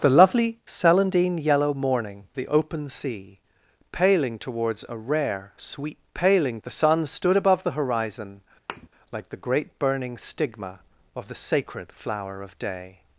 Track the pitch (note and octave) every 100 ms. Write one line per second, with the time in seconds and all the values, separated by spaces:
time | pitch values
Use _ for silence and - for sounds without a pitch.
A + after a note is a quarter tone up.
0 | C#3+ C3+ F#3+ A#3+ A#3 A3+ - - E3+ F3+
1 | G3 F3+ F3+ F3 D3 C#3+ D3 C3+ C3+ B2
2 | G#2+ G2+ - - B2+ D3+ D#3 D#3 D3 -
3 | C#3+ G#2+ F#2+ G2 _ _ _ _ _ -
4 | F#3+ F#3+ C3 A2+ - A#2 A2+ G#2+ - A#2
5 | A2+ D3+ C3+ G2 G2 - - - D3 -
6 | _ - F#3 G3 C#3 A#2 - - D#3 D#3+
7 | D#3 - F3+ F#3+ F#3 F#3 F3+ C#3 C3 A#2
8 | A2 G#2 G2 G2+ _ _ - - - _
9 | _ A2 - F#2+ - C3+ - _ C3+ C3+
10 | B2+ A#2+ - - C#3+ A2 F#2+ F#2+ _ _
11 | _ B2 G#2 A#2 - D3+ - A2 F2 -
12 | B2 G#2+ G2 G2 G2 _ A2 F#2 F#2 G2
13 | _